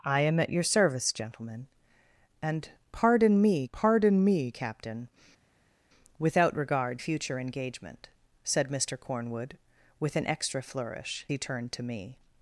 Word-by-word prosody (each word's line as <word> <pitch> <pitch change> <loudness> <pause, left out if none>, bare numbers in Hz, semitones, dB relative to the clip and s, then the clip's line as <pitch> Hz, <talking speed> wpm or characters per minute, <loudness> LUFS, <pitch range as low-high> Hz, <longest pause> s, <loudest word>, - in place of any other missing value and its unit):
"I 140 0 +3
am 155 +2 +3
at 160 - +1
your 175 0 0
service, 165 - +4
gentlemen; 115 +2 -11 0.7
and, 155 0 -4 0.2
pardon 225 -3 +6
me 185 -11 +3
pardon 215 -3 +5
me, 175 -12 +2
captain, 115 +1 -9 1.1
without 165 +2 +3
regard 130 -4 -2
future 150 -1 -4
engagement," 130 0 -9 0.3
said 140 -2 +1
Mister 135 -1 -1
Cornwood, 120 0 -8 0.4
with 150 -2 -3
an - - -1
extra 150 -3 -2
flourish, 130 -4 -8
he 145 - -3
turned 125 -2 -6
to 125 - -7
me. 120 0 -9
140 Hz, 130 wpm, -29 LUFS, 125-165 Hz, 1.1 s, pardon